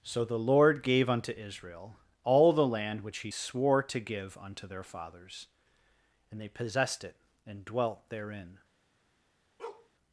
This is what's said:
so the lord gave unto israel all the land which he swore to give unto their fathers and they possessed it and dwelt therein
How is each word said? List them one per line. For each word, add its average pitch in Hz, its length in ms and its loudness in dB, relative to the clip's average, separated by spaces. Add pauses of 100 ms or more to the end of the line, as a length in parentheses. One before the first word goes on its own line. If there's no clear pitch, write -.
so 120 220 -2
the 113 140 -4
lord 139 420 6
gave 127 280 4
unto 123 220 -2
israel 98 640 -14 (260)
all 147 300 8
the 151 120 4
land 107 360 -2
which 101 180 -10
he 104 120 -10
swore 135 540 0
to 135 160 -6
give 101 380 -8
unto 98 300 -14
their 92 180 -10
fathers 87 640 -14 (840)
and 107 80 -12
they 107 80 -10
possessed 120 560 -2
it 90 140 -14 (280)
and 101 200 -14
dwelt 113 440 -4
therein 104 500 -10 (1500)